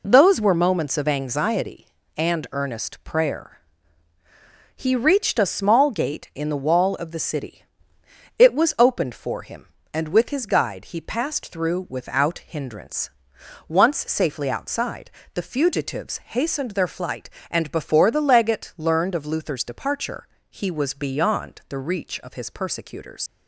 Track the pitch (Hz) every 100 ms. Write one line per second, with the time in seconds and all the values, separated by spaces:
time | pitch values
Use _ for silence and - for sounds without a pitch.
0 | 190 247 359 294 208 170 180 180 147 -
1 | 143 143 131 135 180 220 107 - _ _
2 | _ - 165 170 143 139 139 113 - -
3 | - 160 156 87 - - _ _ _ _
4 | _ _ _ _ - _ _ _ 254 254
5 | 269 392 - - 190 - 202 233 285 202
6 | 135 147 - - 151 147 139 175 190 196
7 | 165 160 - 151 - _ _ _ _ _
8 | _ - - - 240 247 320 - 240 -
9 | 135 - 127 104 - 82 - _ _ 156
10 | 156 196 233 277 208 180 120 95 - 170
11 | - 226 277 - - 165 165 180 185 127
12 | - 131 147 - - 147 135 107 67 -
13 | - _ _ _ - - - 165 233 294
14 | - - 170 - 139 113 - - 233 98
15 | - - - - - 254 339 - - 120
16 | 85 - - 233 320 - 254 196 180 -
17 | 165 120 - - - 170 147 165 - 156
18 | 196 277 294 240 220 220 - - 160 160
19 | 180 180 151 160 151 131 - - 277 285
20 | - - - _ _ - 190 156 139 -
21 | 139 135 185 190 73 - _ 139 135 180
22 | - - - - 117 - 190 - - 104
23 | 65 52 - _